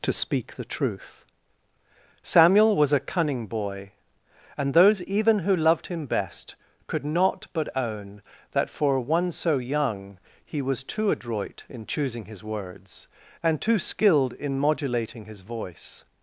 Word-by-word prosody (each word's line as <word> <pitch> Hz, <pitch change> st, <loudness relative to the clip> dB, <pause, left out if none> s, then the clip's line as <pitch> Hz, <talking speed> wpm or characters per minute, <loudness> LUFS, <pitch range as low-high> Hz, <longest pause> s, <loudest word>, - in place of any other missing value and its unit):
To -, -, +2 dB
speak -, -, -2 dB
the -, -, -7 dB
truth, -, -, -4 dB, 1.0 s
Samuel 200 Hz, +6 st, +7 dB
was 150 Hz, -4 st, +3 dB
a 145 Hz, -, +5 dB
cunning 140 Hz, -4 st, -1 dB
boy, 100 Hz, -2 st, -5 dB, 0.7 s
and 140 Hz, -1 st, -1 dB
those 190 Hz, +3 st, +7 dB
even 210 Hz, +2 st, +2 dB
who 195 Hz, +2 st, +2 dB
loved 160 Hz, -1 st, +3 dB
him 165 Hz, -5 st, -5 dB
best 95 Hz, -6 st, -3 dB, 0.3 s
could -, -, -3 dB
not 175 Hz, +5 st, +1 dB
but 160 Hz, -3 st, -2 dB
own 105 Hz, -5 st, -4 dB, 0.3 s
that -, -, +1 dB
for 140 Hz, -3 st, +1 dB
one 170 Hz, +7 st, +1 dB
so 160 Hz, -2 st, +1 dB
young, 120 Hz, -8 st, -2 dB, 0.3 s
he 150 Hz, -, -4 dB
was 135 Hz, -1 st, -2 dB
too 215 Hz, +8 st, -1 dB
adroit 115 Hz, -4 st, -4 dB
in 115 Hz, -4 st, -10 dB
choosing 120 Hz, -6 st, -3 dB
his 105 Hz, 0 st, -11 dB
words, 95 Hz, -4 st, -7 dB, 0.4 s
and 160 Hz, -2 st, +1 dB
too 225 Hz, -1 st, +3 dB
skilled 150 Hz, -, +3 dB
in 135 Hz, -2 st, -3 dB
modulating 125 Hz, -7 st, -1 dB
his 105 Hz, -2 st, -11 dB
voice. 105 Hz, -3 st, -7 dB
140 Hz, 150 wpm, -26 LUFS, 110-165 Hz, 1.0 s, Samuel